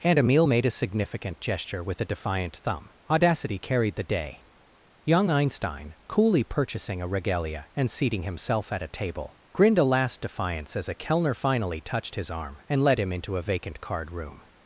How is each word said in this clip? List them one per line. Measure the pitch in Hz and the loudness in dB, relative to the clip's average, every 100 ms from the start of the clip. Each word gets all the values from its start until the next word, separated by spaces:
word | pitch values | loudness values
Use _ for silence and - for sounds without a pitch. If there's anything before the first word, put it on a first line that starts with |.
And | 170 156 | 4 4
Emil | 120 143 | 6 6
made | 165 120 120 | 6 4 2
a | |
significant | - 107 104 101 - 98 82 | 0 -2 -2 -2 -4 -8 -6
gesture | - 92 - 92 | -4 -4 -4 -6
with | 87 90 | -4 -4
a | - | -4
defiant | 101 - 95 87 - | -4 -2 -2 -2 -4
thumb. | - 85 - - - | -6 -6 -10 -20 -2
Audacity | 156 175 160 - 101 | 4 4 4 -2 -6
carried | - 127 110 | 0 0 2
the | 104 | -2
day! | 95 95 73 - - _ _ _ _ _ | -2 -2 -4 -12 -20 _ _ _ _ _
Young | - 165 202 | 2 4 4
Einstein, | 143 143 - 90 71 73 - - | 4 2 0 -4 -6 -12 -16 -2
coolly | - 226 175 | 2 4 4
purchasing | 113 - 135 107 - 90 | 2 -2 -2 -4 -4 -4
a | 90 | -2
Regalia | 98 92 87 80 76 - | -2 0 0 -2 -6 -8
and | - 131 | -2 0
seating | - 127 101 | 2 0 0
himself | 87 87 - 113 - | -4 -4 -2 -2 -2
at | 98 | -6
a | - | -6
table, | - 95 78 - - _ | -4 -6 -4 -10 -14 _
grinned | - 214 202 | 4 6 6
a | |
last | 135 131 127 - | 4 4 0 -2
defiance | - - 92 80 76 107 | -6 -4 -4 -4 -4 -6
as | 92 | -4
a | |
"Kellner" | 85 - 160 165 | -8 0 2 2
finally | 117 135 127 95 82 | 0 0 0 0 -4
touched | - - - | -4 -6 -4
his | - 87 | -6 -6
arm | 82 73 71 - | -6 -8 -12 -2
and | 139 | 2
led | 143 123 | 4 2
him | 95 | 0
into | 90 95 92 | -4 -4 -4
a | |
vacant | 85 92 - 85 | -2 -2 -4 -12
card | - 87 80 | -6 -6 -6
room. | 85 73 - - _ | -8 -10 -14 -20 _